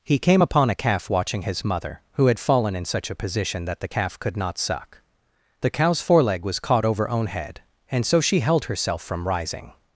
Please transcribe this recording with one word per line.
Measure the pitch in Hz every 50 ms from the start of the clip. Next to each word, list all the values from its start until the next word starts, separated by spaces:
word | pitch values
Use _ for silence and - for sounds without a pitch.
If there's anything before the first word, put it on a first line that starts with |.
| _
He | - 147 127
came | - 180 185 190
upon | 180 - - 151 139 120
a | 98
calf | - - 123 104 90 - -
watching | 104 90 92 - - 101
his | 90 110 90 - -
mother, | 104 92 85 - 82 - - _ _
who | _ - 135
had | 127 117 -
fallen | - - 139 127 110 104 92
in | 90 87
such | - - 104 - -
a | 85
position | - - 95 85 107 95 - - 92 87
that | 90 85 _
the | -
calf | - - 113 98 90 - -
could | - 110 90
not | 104 95 90 - -
suck. | - - 87 67 - _ - - _ _ _ _ _ _ _ _ _ _ _ _
The | - 127
cow's | - - 156 170 170 -
foreleg | - - 175 165 131 110 95 87 85
was | 98 90 -
caught | - - 131 113 110
over | 113 107 98 107 -
own | 117 113 113
head, | 95 101 95 - - - - _ _ _ _ _ _
and | 135 123 113
so | - - 170
she | 151 - 202 175
held | 110 135 165 151 -
herself | - 104 - - 107 85 87
from | - - 90 87 87
rising. | 90 92 87 82 - - 80 - - - _ _ _ _